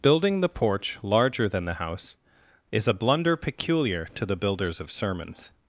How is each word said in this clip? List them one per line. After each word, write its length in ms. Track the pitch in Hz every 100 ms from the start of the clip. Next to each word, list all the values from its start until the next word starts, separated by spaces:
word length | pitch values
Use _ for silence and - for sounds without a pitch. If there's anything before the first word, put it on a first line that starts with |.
Building 400 | 139 160 196 196
the 80 | 180
porch 480 | - 110 101 - -
larger 440 | 98 110 127 123 107
than 180 | 92
the 100 | 87
house 400 | 82 82 82 - - _ _ _ _ _
is 160 | 110 113
a 60 |
blunder 420 | 98 113 151 170 165
peculiar 720 | - - - 165 127 87 80 -
to 100 | 101
the 120 | 92
builders 420 | 101 98 92 -
of 100 | 78
sermons. 640 | - 104 87 80 - - _